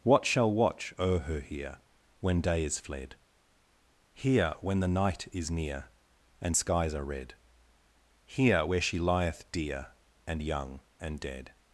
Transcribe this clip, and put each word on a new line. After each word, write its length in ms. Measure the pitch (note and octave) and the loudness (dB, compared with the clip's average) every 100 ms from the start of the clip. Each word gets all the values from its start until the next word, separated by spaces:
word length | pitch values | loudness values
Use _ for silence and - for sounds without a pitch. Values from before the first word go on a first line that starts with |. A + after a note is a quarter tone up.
What 220 | A2+ C3+ | 6 4
shall 260 | - C3+ A2+ | 6 2 2
watch 440 | G#2+ A2 - - - | 4 2 0 -14 -2
o'er 220 | F#2 F2+ | 2 2
her 220 | D#2 D#2 | 0 -6
here 360 | C#2+ D2 C#2 C#2 _ _ _ _ | -6 -8 -10 -12 _ _ _ _
When 200 | F#2+ F2+ | 0 2
day 240 | F2 E2+ | 2 0
is 140 | D#2 - | -2 -4
fled? 360 | - C#2 C2 - _ _ _ _ _ _ _ _ _ | -8 -10 -10 -18 _ _ _ _ _ _ _ _ _
Here 400 | - C3 B2+ E2 D2+ | -4 2 4 2 -2
when 200 | F#2 G2 | -2 0
the 80 | F#2 | 2
night 400 | F2+ G2 - - | 2 2 0 -8
is 200 | F#2 E2 | -8 -4
near 380 | E2 D2+ C#2 - _ _ _ _ _ | -2 -2 -6 -10 _ _ _ _ _
And 160 | F2 E2 | -2 -2
skies 380 | - E2+ E2 | 0 0 0
are 100 | D2+ | -4
red; 300 | C#2 C2+ C2 - _ _ _ _ _ _ _ _ _ | -6 -8 -10 -20 _ _ _ _ _ _ _ _ _
Here 400 | - C3 F2+ | 2 4 4
where 180 | D#2 F2+ | 4 0
she 180 | - F2 | 0 0
lieth 520 | F2 F2+ F2 - - | 2 2 0 -2 -8
dear 380 | F2+ D2 C#2 C#2 _ _ _ - | -6 -4 -6 -10 _ _ _ -8
And 160 | D#2+ | -6
young 380 | D2+ D2 C2+ C2+ _ _ | -4 -4 -6 -12 _ _
and 220 | E2+ D2+ | -10 -8
dead. 340 | C#2+ C2 B1+ _ _ | -8 -10 -14 _ _